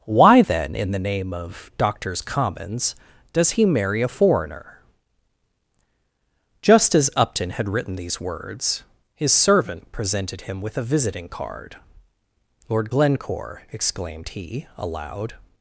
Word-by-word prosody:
Why, 230 - +9
then, 225 - +1
in 100 -3 -3
the 100 - -2
name 95 -1 -4
of 85 -1 -12
Doctors' 95 -4 -2
Commons, 115 +7 -3 0.4
does 170 0 +3
he 225 -1 +3
marry 110 - +1
a 125 - +1
foreigner?" 200 +10 0 1.8
Just 220 -1 +7
as 145 -3 +5
Upton 90 0 0
had 115 -4 -5
written 100 -2 -4
these 85 -1 -6
words, - - -4 0.3
his 145 -3 +1
servant 200 -3 +4
presented 100 -4 -4
him 95 0 -9
with 110 +4 -8
a - - -1
visiting 115 - -2
card. - - -11 0.9
"Lord 110 -1 -2
Glencore!" 140 +3 -1
exclaimed 80 -3 -4
he, - - -10
aloud. 80 -3 -8
105 Hz, 125 wpm, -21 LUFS, 95-145 Hz, 1.8 s, Why